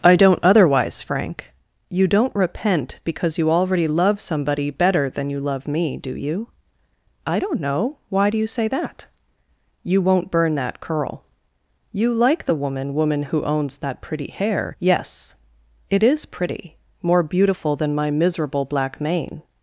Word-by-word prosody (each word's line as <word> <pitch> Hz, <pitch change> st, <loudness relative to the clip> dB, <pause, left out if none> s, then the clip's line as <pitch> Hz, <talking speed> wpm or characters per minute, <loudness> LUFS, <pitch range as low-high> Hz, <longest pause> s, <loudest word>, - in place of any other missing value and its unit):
I 180 Hz, +1 st, +9 dB
don't 190 Hz, 0 st, +6 dB
otherwise, 180 Hz, -6 st, +5 dB
Frank. -, -, -5 dB, 0.4 s
You 190 Hz, +1 st, +3 dB
don't 215 Hz, +8 st, +2 dB
repent 180 Hz, -, -1 dB
because 165 Hz, -1 st, -2 dB
you 160 Hz, -1 st, +2 dB
already 175 Hz, 0 st, +2 dB
love 180 Hz, +7 st, +2 dB
somebody 145 Hz, -3 st, -2 dB
better 160 Hz, -2 st, +2 dB
than 140 Hz, +2 st, -5 dB
you 140 Hz, 0 st, -4 dB
love 140 Hz, -1 st, -4 dB
me, 155 Hz, 0 st, -1 dB
do 130 Hz, -, -7 dB
you?" 170 Hz, +11 st, -4 dB, 0.8 s
"I -, -, +1 dB
don't 380 Hz, -6 st, -2 dB
know. 180 Hz, -, -2 dB
Why 200 Hz, +1 st, +2 dB
do 220 Hz, -, -1 dB
you 220 Hz, 0 st, 0 dB
say 225 Hz, 0 st, -1 dB
that?" 265 Hz, +4 st, -5 dB, 0.8 s
"You 190 Hz, +2 st, +2 dB
won't 185 Hz, 0 st, +2 dB
burn 165 Hz, -2 st, +2 dB
that 130 Hz, -3 st, -4 dB
curl. 155 Hz, -3 st, -4 dB, 0.7 s
You 235 Hz, +4 st, 0 dB
like 250 Hz, +8 st, +3 dB
the -, -, +2 dB
woman 140 Hz, -1 st, -4 dB
woman 150 Hz, -1 st, +1 dB
who 150 Hz, +2 st, -2 dB
owns 145 Hz, -2 st, -1 dB
that 140 Hz, -4 st, -6 dB
pretty 155 Hz, -3 st, -7 dB
hair, 205 Hz, 0 st, -2 dB
yes; 180 Hz, 0 st, 0 dB, 0.6 s
it 195 Hz, +1 st, +3 dB
is 275 Hz, +7 st, +4 dB
pretty, 175 Hz, -2 st, -7 dB, 0.3 s
more 175 Hz, 0 st, +3 dB
beautiful 180 Hz, -3 st, +1 dB
than 150 Hz, -1 st, -1 dB
my 150 Hz, 0 st, 0 dB
miserable 150 Hz, -3 st, 0 dB
black 135 Hz, 0 st, -3 dB
mane! 155 Hz, 0 st, -3 dB
165 Hz, 160 wpm, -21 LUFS, 145-190 Hz, 0.8 s, I